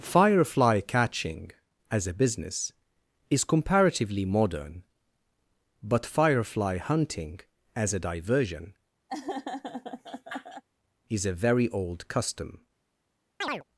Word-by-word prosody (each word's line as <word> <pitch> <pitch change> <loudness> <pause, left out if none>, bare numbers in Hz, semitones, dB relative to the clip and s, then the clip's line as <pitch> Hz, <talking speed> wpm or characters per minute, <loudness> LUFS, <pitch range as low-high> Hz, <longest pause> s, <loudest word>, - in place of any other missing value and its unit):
Firefly 160 - +5
catching, 100 -7 -1 0.4
as 105 -4 0
a 90 - -5
business, 120 +4 -1 0.6
is 145 - +4
comparatively 155 - +3
modern; 90 -5 -1 1.0
but 120 +2 0
firefly 110 - +1
hunting, 95 - -3 0.4
as 105 -2 0
a 100 - -2
diversion, 85 - -2 2.4
is 105 -3 -1
a 95 - -1
very 120 +6 +3
old 90 -3 -6
custom. - - -4
105 Hz, 85 wpm, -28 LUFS, 90-130 Hz, 2.4 s, Firefly